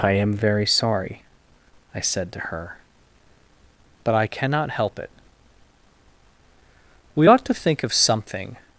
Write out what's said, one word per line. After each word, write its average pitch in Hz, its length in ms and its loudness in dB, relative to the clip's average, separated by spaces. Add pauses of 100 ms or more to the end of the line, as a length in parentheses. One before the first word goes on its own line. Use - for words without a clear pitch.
"I 98 100 4
am 101 220 2
very 104 300 0
sorry," - 560 -2 (720)
I 95 80 -8
said 90 300 -4
to - 80 -12
her, 85 380 -10 (1300)
"but 113 120 2
I 110 100 4
cannot 139 460 -4
help - 260 -4
it." - 140 -12 (2000)
"We 151 120 6
ought 240 200 8
to - 80 0
think - 300 0
of 123 100 -4
something." 107 640 -2 (220)